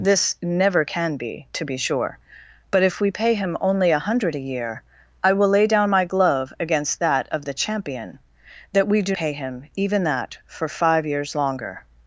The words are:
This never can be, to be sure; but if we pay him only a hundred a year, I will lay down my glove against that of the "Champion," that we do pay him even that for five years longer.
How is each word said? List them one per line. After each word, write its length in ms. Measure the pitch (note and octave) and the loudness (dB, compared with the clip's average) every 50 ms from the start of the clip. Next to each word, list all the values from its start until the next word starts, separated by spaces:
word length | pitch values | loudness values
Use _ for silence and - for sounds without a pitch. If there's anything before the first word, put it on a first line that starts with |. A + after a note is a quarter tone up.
| F#3 | 4
This 320 | G3 G3+ F3+ - - - _ | 4 2 4 2 -2 -4 _
never 420 | - F3 F3 F3 F#3 G3 F3+ E3+ D3+ | -4 -2 0 2 2 4 2 2 0
can 340 | - - F3 E3+ E3 D3+ | 0 -2 -2 -2 -2 -2
be, 300 | B2+ B2 A2+ D#2 - C#3 _ - | -4 -6 -8 -10 -10 -14 _ -8
to 100 | - E3 | -8 -6
be 140 | C#3 C3+ | -6 -6
sure; 400 | C3 - - D3+ C3 A2+ - - - _ _ - - - - - _ _ _ | -6 -2 -2 -2 -2 -2 -4 -6 -12 _ _ -20 -20 -20 -20 -20 _ _ _
but 100 | - F#3+ | 2 4
if 180 | F#3 F#3 - - | 4 2 2 0
we 120 | G#3 F3 | -2 -2
pay 240 | - - A3 A#3 A#3 | -2 0 0 0 0
him 200 | G3+ G3 F3+ E3 - | 0 -2 -4 -4 -2
only 300 | - F#3+ G3 G3 F#3 F3 | 0 0 2 2 4 4
a 100 | D#3 D3+ | 2 2
hundred 320 | - F#3+ A#3 B3+ A3 E3+ D3 | 0 0 -2 0 0 0 -2
a 60 | C#3+ | -4
year, 420 | C3+ C3+ C3 B2 A#2+ A#2 A2 - _ _ _ _ _ _ _ _ - | -6 -6 -6 -4 -4 -6 -8 -10 _ _ _ _ _ _ _ _ 2
I 100 | F#3+ G3 | 2 4
will 160 | G3 G3+ G3 | 4 4 4
lay 180 | G3 G3+ G#3+ | 6 4 4
down 240 | G#3+ A3 G#3 G#3 G3+ | 4 4 2 4 4
my 140 | G3+ F#3+ F#3 | 2 2 2
glove 460 | E3+ F#3+ F#3+ F#3+ F3 C#3+ C3 C3 C3 - _ | 2 2 4 4 4 4 2 -2 -4 -6 _
against 380 | E3+ D#3 D#3+ D3 D3 - - - | -2 0 0 0 0 -4 -4 -2
that 280 | F3 D#3+ C#3+ C3+ - - | 0 2 2 0 0 -2
of 160 | - D3+ C#3+ | -6 -6 -6
the 80 | C#3+ C#3 | -6 -6
"Champion," 640 | - - - G#3+ G#3+ - D3 C3+ A#2+ A2 F2+ - - _ _ _ _ - - - - - _ - | -4 -4 -4 -4 -4 -4 -6 -8 -8 -8 -12 -14 -18 _ _ _ _ -20 -20 -20 -20 -18 _ 0
that 140 | G3 G3 | 2 2
we 160 | G#3 G#3 G#3+ F#3 | 4 2 2 2
do 120 | G3 F#3+ | 0 -2
pay 180 | - E3 D3+ | -2 -2 -4
him 320 | C#3+ D3 C#3 C3 B2+ B2+ C#3+ - _ | -4 -4 -6 -8 -8 -8 -12 -10 _
even 300 | - G3 G3 G#3 G3+ F#3 | -4 -2 0 0 0 2
that 320 | D#3 C3+ B2+ A#2 - - - _ | 2 0 0 -4 -6 -12 -20 _
for 220 | _ - - E3 D3 | _ -8 -6 -6 -6
five 380 | - - F3 E3 E3 D#3+ D3+ | -2 0 2 4 4 2 0
years 280 | D#3 C#3+ C#3+ C#3+ - - | 0 -2 -4 -4 -4 -2
longer. 520 | D3+ C#3+ C3+ C3+ B2+ A#2+ G2 - - - _ _ _ _ | 0 0 0 -2 -4 -8 -10 -10 -12 -18 _ _ _ _